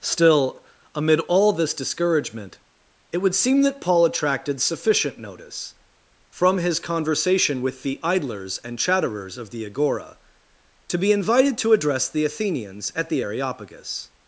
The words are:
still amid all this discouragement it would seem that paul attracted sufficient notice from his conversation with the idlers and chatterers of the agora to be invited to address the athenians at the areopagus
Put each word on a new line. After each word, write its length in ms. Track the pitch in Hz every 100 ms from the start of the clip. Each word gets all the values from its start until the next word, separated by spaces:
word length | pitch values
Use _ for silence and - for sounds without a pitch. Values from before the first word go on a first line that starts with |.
still 600 | - - 165 151 131 - - _ _
amid 240 | 151 156 160
all 320 | 160 180 208
this 220 | 165 156
discouragement 800 | - 139 - 175 160 131 107 98 - _ _ _ _ _
it 80 | 175
would 160 | 190
seem 260 | - 254 277
that 200 | 277 277
paul 220 | 175 170
attracted 560 | 170 - 147 135 - 139
sufficient 600 | - 156 220 202 143 117
notice 560 | 110 90 78 - - _ _ _ _ _ _
from 300 | - 180 190
his 220 | 175 156
conversation 840 | - 165 151 147 180 190 - 131
with 220 | 123 -
the 160 | 139 135
idlers 560 | 165 185 139 104 95 -
and 160 | 123 120
chatterers 580 | - 185 147 107 95 107
of 140 | 107
the 120 | 117
agora 540 | 104 110 147 117 80 - _ _ _ _ _ _ -
to 100 | 170
be 140 | 202
invited 460 | 208 185 247 277 226
to 140 | 220
address 360 | 214 147 131 -
the 160 | 156
athenians 680 | 151 - 214 147 101 98 -
at 140 | 165 160
the 120 | 147
areopagus 920 | 104 113 135 123 98 80 - - - _